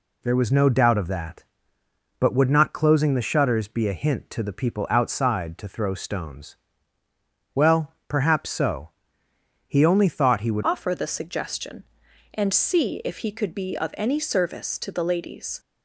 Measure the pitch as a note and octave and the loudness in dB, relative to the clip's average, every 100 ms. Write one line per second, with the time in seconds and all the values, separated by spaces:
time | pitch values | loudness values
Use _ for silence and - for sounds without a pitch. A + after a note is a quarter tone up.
0 | _ _ B2 B2+ A2+ C#3 C#3 B2 A#2+ G#2+ | _ _ 0 2 4 4 4 6 4 4
1 | F2 F2+ D#2+ - _ _ _ _ _ _ | 0 -4 -6 -12 _ _ _ _ _ _
2 | _ _ B2+ A#2+ C3 D3 D3+ - D#3 D#3 | _ _ 0 2 4 4 2 2 4 4
3 | D3 C3 - D#3 C3+ A2+ G#2 A#2 G#2+ F2 | 4 0 0 0 2 2 0 -2 -2 0
4 | D3+ B2+ - - G#2 - B2 - G2 A2+ | -2 -2 -4 -6 -6 -4 -4 -4 0 2
5 | A#2 - C3 G#2 E2 E2 G2+ - G2+ F#2+ | 2 -2 0 0 -4 -8 -10 -4 -4 -4
6 | - G2 D#2+ C#2 D2 _ _ _ _ _ | -6 -6 -6 -10 -18 _ _ _ _ _
7 | _ _ _ _ _ C3+ D#3 E3 D3+ _ | _ _ _ _ _ 2 4 2 -2 _
8 | _ C#3+ C#3+ D#3 - - B2+ D2 D#2 _ | _ -2 0 0 -2 -2 -2 -2 -10 _
9 | _ _ _ _ _ _ _ C#3 D#3 G3 | _ _ _ _ _ _ _ 2 4 4
10 | G3 - C3+ G#2+ A2+ G#2 G#2 F4+ - F3+ | 2 2 2 2 0 0 -2 -2 -4 -4
11 | - - E3+ E3+ E3+ - - - - _ | -6 -6 -6 -6 -6 -8 -10 -14 -18 _
12 | _ _ _ - G3+ - - F4 A3+ - | _ _ _ -2 0 0 2 2 0 -2
13 | - - A3 G#3 F#3+ G3 F#3+ - E3 - | -8 -4 -6 -4 -4 -4 -6 -4 -6 -4
14 | A3 D4 - - F3 - - - - F3 | -2 -2 0 0 0 -4 -8 -8 -6 -4
15 | E3+ F3 - - - - _ _ | -2 -2 -6 -12 -12 -12 _ _